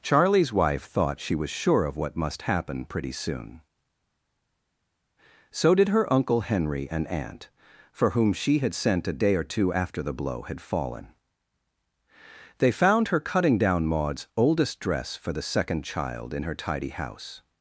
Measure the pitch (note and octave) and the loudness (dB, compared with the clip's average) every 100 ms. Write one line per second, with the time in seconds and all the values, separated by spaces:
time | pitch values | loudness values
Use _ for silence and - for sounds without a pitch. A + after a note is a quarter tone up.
0 | - C#3+ F3+ G3+ C#3+ G#2 D#2 C#2 - G#2 | 4 4 6 4 4 4 2 0 -2 0
1 | D2+ C#2 - D#2+ D2+ - F3+ C#3 D2+ C#2+ | 0 -2 -4 -2 -2 -2 2 2 2 -2
2 | D2+ D#2+ D#2 - - F#2 - C2+ B1+ E2+ | -6 -2 -4 -4 -2 -2 -2 -8 -6 -8
3 | C#2 C2 - C2 A1 B1 _ _ _ _ | -6 -8 -6 -8 -10 -18 _ _ _ _
4 | _ _ _ _ _ _ _ _ _ _ | _ _ _ _ _ _ _ _ _ _
5 | _ _ _ _ _ - D#3+ F#3 G3 G#3+ | _ _ _ _ _ 0 4 6 4 2
6 | - C3 C3 A#2 A2 G2+ D2+ C#2 C#2 D#2+ | 2 2 2 0 0 0 0 -2 -4 -4
7 | - E2+ A1+ - - _ _ - _ - | -2 -4 -6 -12 -20 _ _ -20 _ 0
8 | A2 A#2+ A2 F#2+ - D3 B2+ - A#2 F#2 | 0 4 2 2 0 2 0 0 0 0
9 | - C#2 G#2 F#2 D2+ - F#2 F2+ F2+ - | 0 0 2 2 -2 0 0 0 -4 -4
10 | D2 C2 C#2 A#1+ - C2+ - F2 C2 A#1 | -6 -4 -4 -6 -8 -12 -4 -4 -4 -8
11 | A1 _ _ _ _ _ _ _ _ _ | -14 _ _ _ _ _ _ _ _ _
12 | _ _ - - - _ C3 - F3+ A3 | _ _ -20 -20 -20 _ 2 4 4 4
13 | A3 E3 - F#3 F3 G#2+ G2 F2 D#2+ D#2+ | 2 0 0 0 4 4 4 2 2 0
14 | D2 C#2+ - - B2+ E3 C3+ - F#2+ D2 | -2 -6 -6 2 2 2 -2 -2 -4 -4
15 | - - - D2+ - - - E2 C#2+ - | -6 -10 -6 -6 -2 -2 0 -4 -4 -6
16 | C2+ A#1 A#1+ C#2+ D#2+ D2+ - C#2+ C#2 - | -6 -6 -8 -6 -6 -6 -4 -4 -4 -6
17 | C2+ G#1 - - _ _ | -10 -10 -18 -18 _ _